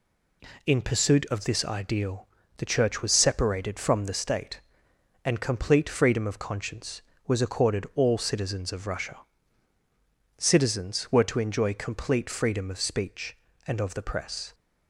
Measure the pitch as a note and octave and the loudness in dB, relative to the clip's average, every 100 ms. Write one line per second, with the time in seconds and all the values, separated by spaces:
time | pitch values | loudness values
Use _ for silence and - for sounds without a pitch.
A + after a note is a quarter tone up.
0 | _ _ _ _ - - - B2+ - A#2 | _ _ _ _ -20 -8 0 0 2 0
1 | - C#3+ - A2+ - A2 - G#2 G2 G#2+ | 4 4 4 -4 -2 -2 -2 -6 -2 -2
2 | G2 F#2+ - _ _ - - - A2 - | -2 -6 -14 _ _ -10 -2 2 2 0
3 | G#2+ - C#3 - A#2 F#2+ G2+ G2 - A2 | 0 4 4 4 0 0 -4 -4 0 0
4 | G2 - - A#2 - - _ _ _ _ | 0 -4 -2 -4 -4 -16 _ _ _ _
5 | _ _ C3+ A#2 - A#2+ - D3 - - | _ _ -4 -2 -2 -2 4 4 4 2
6 | C3 A#2 G#2+ - - G2+ - G#2+ - - | 4 4 -2 -6 -6 -6 -6 -10 -14 -16
7 | _ _ - A#2+ B2 - A#2 G#2 - - | _ _ -2 0 0 4 4 4 -4 2
8 | B2+ A2+ - G#2 F#2+ G2 F2+ F#2+ G2 F#2 | 2 2 0 -4 -4 -4 -6 -6 -6 -6
9 | - - _ _ _ _ _ _ _ _ | -8 -12 _ _ _ _ _ _ _ _
10 | _ _ _ _ - E3+ C3 G#2+ F2+ - | _ _ _ _ 4 4 4 0 -4 -6
11 | - B2+ A2 B2 A2 G#2+ G#2 G2 - A2+ | 4 4 4 0 0 2 0 0 -6 -6
12 | - B2+ - - A#2+ G#2 F#2+ F#2 - - | 0 -2 -2 -2 0 0 -6 -6 -4 -2
13 | F#2+ - - - _ _ - A2 G2 - | -4 -8 -14 -16 _ _ -6 -4 -4 -4
14 | - - - - - _ _ _ | -6 -6 -8 -12 -12 _ _ _